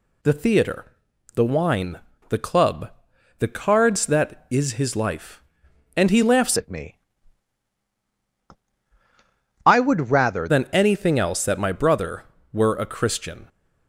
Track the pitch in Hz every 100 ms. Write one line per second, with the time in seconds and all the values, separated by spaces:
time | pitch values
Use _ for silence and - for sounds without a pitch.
0 | _ _ - 156 233 202 - - - _
1 | _ _ _ - 117 143 170 110 90 80
2 | - _ _ 110 - 175 131 78 - -
3 | _ _ _ _ 117 - - 214 233 196
4 | - 147 151 - _ 131 143 110 131 107
5 | 110 80 - - _ _ _ _ _ -
6 | 185 220 226 254 - - - 87 - _
7 | _ _ _ _ _ _ _ _ _ _
8 | _ _ _ _ _ - _ _ _ _
9 | _ _ _ _ _ _ 156 233 254 214
10 | 117 139 123 95 85 143 - 180 208 202
11 | 175 139 87 - - 92 101 90 151 139
12 | 85 87 - _ _ 104 110 - 104 -
13 | 113 - - - - _ _ _